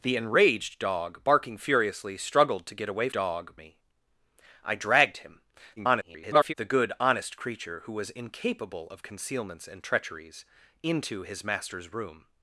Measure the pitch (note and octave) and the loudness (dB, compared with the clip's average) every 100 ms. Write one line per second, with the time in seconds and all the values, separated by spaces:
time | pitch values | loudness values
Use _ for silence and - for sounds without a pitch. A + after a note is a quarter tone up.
0 | B2+ B2 A2+ C#3 G3+ A2 - - G2+ F2+ | 0 0 2 6 6 4 -8 -4 -2 -2
1 | E2+ E2+ - C#3+ B2+ G#2+ - B2+ G#2+ - | -4 -4 4 4 4 -10 2 2 2 -2
2 | G#2 F#2+ - D3 C#3+ G2 - A2+ G#2 G2 | -10 -8 0 4 4 2 -6 -8 -4 0
3 | B2+ G#2+ F#2+ E2+ F2 - D#2+ _ _ _ | 0 0 -2 -4 -8 -18 -20 _ _ _
4 | _ _ _ _ - - - G#2+ G2+ C3 | _ _ _ _ -20 -12 -6 -4 6 6
5 | C3 - D2+ - _ _ - - A2+ A#2 | 6 2 -20 -20 _ _ -20 -2 2 2
6 | - D#2+ F2 - - D#3 G2+ C3 A2+ - | 0 -12 2 4 4 -2 0 2 2 2
7 | B2+ A2+ - - B2+ A2+ - E2 - G#2+ | 2 2 -2 -8 -8 -8 -10 -10 -8 -8
8 | G2+ B2 A#2 - A#3+ A#3 G#2 F2 E2 F#2+ | -8 -10 -12 -4 -4 -4 -8 -10 -12 -14
9 | - G2+ - C3 G2+ E2 - G2 - A#2+ | -14 -12 -6 -6 -6 -10 -16 -16 -2 -2
10 | - D#2 D#2+ - - _ _ _ D#3+ E3 | -2 -14 -16 -20 -20 _ _ _ -2 -2
11 | - G#2 F2 G2 G#2 G2 - F#2 F2 G#2+ | -2 -8 -8 -8 -4 -4 -6 -12 -10 -10
12 | G2 D#2+ _ _ | -10 -14 _ _